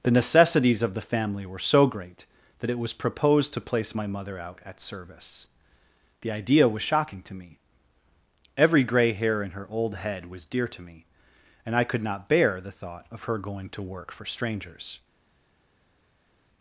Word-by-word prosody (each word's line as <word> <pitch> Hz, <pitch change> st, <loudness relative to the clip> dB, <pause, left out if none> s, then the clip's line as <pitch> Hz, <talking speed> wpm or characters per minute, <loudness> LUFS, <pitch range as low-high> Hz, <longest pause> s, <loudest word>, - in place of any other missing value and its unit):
The 125 Hz, -, +2 dB
necessities 125 Hz, -1 st, +6 dB
of 115 Hz, -5 st, -1 dB
the -, -, -4 dB
family 105 Hz, -4 st, -3 dB
were 95 Hz, 0 st, -12 dB
so 140 Hz, -, +6 dB
great, 95 Hz, -8 st, -8 dB, 0.3 s
that 120 Hz, -, -3 dB
it 120 Hz, -, -4 dB
was 115 Hz, -1 st, -4 dB
proposed 145 Hz, +1 st, +2 dB
to -, -, -4 dB
place 110 Hz, -2 st, -3 dB
my 105 Hz, -1 st, -4 dB
mother 100 Hz, -1 st, -8 dB
out 90 Hz, +1 st, -12 dB
at -, -, -15 dB
service. -, -, -8 dB, 0.7 s
The 115 Hz, -, -5 dB
idea 120 Hz, +6 st, +5 dB
was 110 Hz, -1 st, -4 dB
shocking 155 Hz, -11 st, 0 dB
to -, -, -15 dB
me. 90 Hz, -5 st, -16 dB, 1.0 s
Every 155 Hz, -1 st, +6 dB
gray 120 Hz, -1 st, +3 dB
hair 110 Hz, 0 st, -1 dB
in 100 Hz, -, -9 dB
her 100 Hz, +1 st, -12 dB
old 110 Hz, -1 st, -3 dB
head 95 Hz, -2 st, -7 dB
was 90 Hz, -2 st, -13 dB
dear 125 Hz, +3 st, -2 dB
to -, -, -14 dB
me, 85 Hz, -1 st, -20 dB, 0.6 s
and 115 Hz, -, -4 dB
I 120 Hz, -, +5 dB
could 120 Hz, -1 st, -3 dB
not 100 Hz, -2 st, -6 dB
bear 150 Hz, -, +4 dB
the 100 Hz, 0 st, -13 dB
thought 85 Hz, -1 st, -14 dB
of 115 Hz, -, -15 dB
her 115 Hz, -1 st, -3 dB
going 100 Hz, -1 st, -10 dB
to -, -, -10 dB
work 95 Hz, -2 st, -11 dB
for -, -, -16 dB
strangers. 100 Hz, -8 st, -6 dB
110 Hz, 180 wpm, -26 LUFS, 95-120 Hz, 1.0 s, necessities